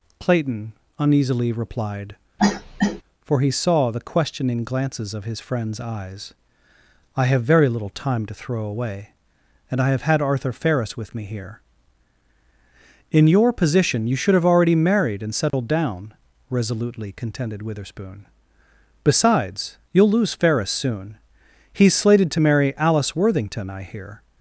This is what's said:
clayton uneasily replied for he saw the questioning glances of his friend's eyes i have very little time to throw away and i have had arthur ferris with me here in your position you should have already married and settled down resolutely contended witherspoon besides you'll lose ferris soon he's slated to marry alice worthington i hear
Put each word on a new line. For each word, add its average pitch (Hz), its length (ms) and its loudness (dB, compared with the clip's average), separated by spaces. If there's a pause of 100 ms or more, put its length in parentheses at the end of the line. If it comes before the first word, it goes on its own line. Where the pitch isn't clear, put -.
(180)
clayton 127 540 0 (260)
uneasily 135 520 2
replied 104 640 -6 (1080)
for 139 160 0
he 139 100 0
saw 147 400 0
the 113 100 -6
questioning 127 640 -2
glances 120 500 -6
of 101 100 -10
his 113 160 -8
friend's 110 400 -6
eyes 101 520 -10 (840)
i 131 100 2
have 127 160 2
very 147 260 4
little 113 220 -4
time 117 360 -4
to 98 80 -12
throw 113 300 -6
away 104 460 -8 (600)
and 127 100 -2
i 131 100 2
have 131 120 -2
had 156 200 2
arthur 135 300 -2
ferris 143 440 -2
with 113 180 -12
me 110 100 -8
here 98 360 -12 (1500)
in 156 160 6
your 208 240 6
position 160 560 0
you 131 100 0
should 190 180 2
have 170 100 2
already 175 300 4
married 160 480 0
and 107 120 -6
settled 135 320 -2
down 110 460 -4 (380)
resolutely 117 640 -4
contended 110 500 -8
witherspoon 101 640 -12 (800)
besides 143 720 0 (120)
you'll 202 200 6
lose 220 240 0
ferris 143 360 2
soon 107 460 -6 (560)
he's 196 220 6
slated 196 380 4
to 165 80 0
marry 147 380 4
alice 156 380 0
worthington 131 560 -2
i 95 120 -10
hear 98 400 -14 (180)